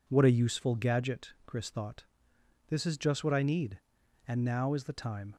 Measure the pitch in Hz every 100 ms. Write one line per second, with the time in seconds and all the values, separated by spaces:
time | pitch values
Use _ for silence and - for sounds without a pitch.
0 | _ 131 135 120 117 - 135 117 123 120
1 | 123 117 - - - 123 - - 104 -
2 | _ _ _ _ _ _ _ 156 175 151
3 | 151 143 156 143 139 165 123 98 _ _
4 | _ _ - 120 123 120 131 147 131 139
5 | 117 104 101